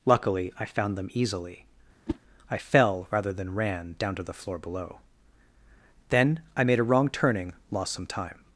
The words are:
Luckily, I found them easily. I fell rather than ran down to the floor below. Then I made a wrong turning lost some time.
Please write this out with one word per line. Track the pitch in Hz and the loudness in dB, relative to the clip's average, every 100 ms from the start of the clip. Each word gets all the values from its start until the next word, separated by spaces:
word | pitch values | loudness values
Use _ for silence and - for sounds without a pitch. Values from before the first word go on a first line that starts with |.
Luckily, | - 120 113 95 92 - | 6 4 4 0 -2 -6
I | |
found | 110 - 104 95 | -6 -2 -2 -4
them | 95 | -6
easily. | 120 120 95 87 90 _ _ - _ - - _ - - | -2 -2 -2 -8 -16 _ _ -20 _ -8 -8 _ -20 -8
I | 127 | -8
fell | - 139 117 92 92 | 2 4 6 2 -2
rather | 107 101 | -2 -2
than | 95 92 | -6 -6
ran | 95 107 90 85 87 | -2 -2 -4 -8 -6
down | 101 95 | -4 -4
to | |
the | 90 | -8
floor | - - 87 | -10 -8 -8
below. | 85 92 87 - _ _ _ _ _ _ - - _ _ _ | -8 -8 -10 -14 _ _ _ _ _ _ -20 -20 _ _ _
Then | 123 135 160 - - | 4 4 2 -4 0
I | |
made | 123 120 | 2 4
a | |
wrong | 117 127 143 | 4 4 4
turning | - 143 104 90 - _ | 2 0 0 -6 -14 _
lost | 104 92 | -4 -4
some | - 90 | -6 -8
time. | - 90 - _ | -8 -8 -12 _